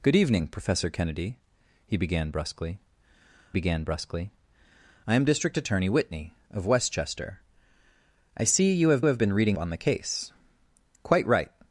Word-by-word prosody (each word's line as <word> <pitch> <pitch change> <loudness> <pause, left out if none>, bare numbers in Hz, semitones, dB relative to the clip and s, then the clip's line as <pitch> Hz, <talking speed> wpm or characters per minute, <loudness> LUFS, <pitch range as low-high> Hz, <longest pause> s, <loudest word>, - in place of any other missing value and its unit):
"Good 140 - +5
evening, 110 - +4
Professor - - -2
Kennedy," 85 - -5 0.5
he - - -2
began 80 -3 -2
brusquely 85 +5 -6 0.7
began 85 -3 -1
brusquely. 85 +4 -6 0.8
"I 110 - +3
am 130 - +5
District 150 +3 +1
Attorney 95 -11 0
Whitney, 80 -4 -1 0.2
of 100 -3 -6
Westchester. 125 0 0 1.0
I - - -2
see 190 - +6
you 165 -3 +4
have 145 -4 +5
have 140 -5 +4
been 110 -4 +2
reading 105 -1 +2
on 85 -1 -4
the 85 - -5
case. - - -2 0.7
Quite - - +4
right." - - +2
105 Hz, 145 wpm, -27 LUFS, 85-140 Hz, 1.0 s, see